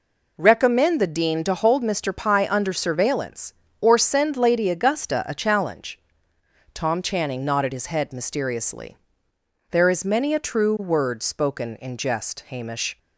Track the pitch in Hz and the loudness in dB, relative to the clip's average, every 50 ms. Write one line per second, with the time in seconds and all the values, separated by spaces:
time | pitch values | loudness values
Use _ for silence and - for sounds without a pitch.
0 | _ _ _ _ _ _ _ - 160 202 226 226 254 247 240 247 285 349 349 277 | _ _ _ _ _ _ _ 4 6 6 6 8 4 4 4 4 4 2 4 2
1 | 202 165 151 165 165 160 160 160 160 196 190 - - 226 247 277 240 220 208 - | 0 0 2 0 0 0 0 0 0 -2 -2 2 4 4 4 4 2 -2 -2 -2
2 | - 196 185 - - 214 202 202 196 - 196 208 202 190 180 - - 175 156 160 | -4 -6 -6 -4 0 2 2 2 2 2 0 0 0 0 -2 -2 -2 -2 2 2
3 | 196 247 285 185 110 78 - - - - _ _ _ _ _ _ - 226 233 226 | 2 2 2 0 -4 -6 -8 -12 -14 -14 _ _ _ _ _ _ 2 2 2 2
4 | - - - 277 294 311 285 254 240 233 240 226 220 185 175 170 202 254 302 - | -2 0 2 0 0 0 0 2 2 2 2 2 0 -2 -2 2 0 0 0 0
5 | - - 139 120 - - 143 - - 214 214 208 175 120 87 - - - - _ | -4 -4 -4 -4 -2 -4 -8 -4 0 0 0 0 0 -4 -8 -10 -14 -16 -16 _
6 | _ _ _ _ _ _ _ _ _ _ _ _ _ _ _ - 165 156 165 180 | _ _ _ _ _ _ _ _ _ _ _ _ _ _ _ -4 -2 -2 -2 -2
7 | 180 - 202 180 160 143 131 127 135 147 143 143 135 131 131 127 - - 170 156 | -2 -2 -2 -2 -2 -2 -2 -2 -2 0 0 0 0 -2 -4 -6 -8 -4 -2 -2
8 | 143 - 135 123 - - - 147 135 131 120 117 113 - - 57 - - - _ | -2 -2 -6 -8 -8 -6 -4 -2 -2 -2 -2 -2 -4 -4 -6 -6 -12 -14 -16 _
9 | _ _ _ _ _ _ _ _ _ _ _ _ _ _ - 170 175 180 180 175 | _ _ _ _ _ _ _ _ _ _ _ _ _ _ 2 4 4 4 4 2
10 | - 190 208 233 269 294 302 302 302 - - 226 214 214 214 208 202 180 165 151 | 0 0 0 0 2 0 0 -2 -4 -2 0 2 2 2 0 -2 0 0 2 2
11 | 139 127 120 110 - - - - 151 143 139 - 120 117 113 - - 131 123 113 | 2 0 -2 -4 -4 -6 -2 0 -2 -2 0 -4 -8 -8 -8 -10 -10 -10 -8 -4
12 | - 135 120 107 - - - - - - 131 123 117 113 113 - - - - _ | -2 -2 -2 -2 -4 -8 -8 -10 -12 -12 -10 -8 -8 -8 -6 -6 -6 -6 -8 _
13 | _ _ _ | _ _ _